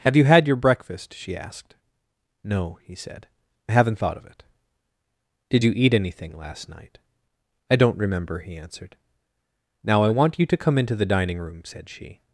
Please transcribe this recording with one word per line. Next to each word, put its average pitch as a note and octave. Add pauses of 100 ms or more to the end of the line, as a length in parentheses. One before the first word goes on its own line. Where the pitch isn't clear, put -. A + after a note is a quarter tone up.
"Have C3
you D3+
had D#3
your C#3
breakfast?" B2
she -
asked. - (680)
"No," F#2+
he F2+
said; - (420)
"I G#2+
haven't A2+
thought F2
of -
it." - (1080)
"Did A#2+
you A#2
eat B2
anything F2
last D2+
night?" D#2+ (720)
"I B2+
don't A#2+
remember," F#2
he F2+
answered. E2+ (880)
"Now G#2+
I G#2+
want C#3
you F3
to -
come C#3+
into B2
the G#2
dining F#2
room," E2+
said -
she. - (120)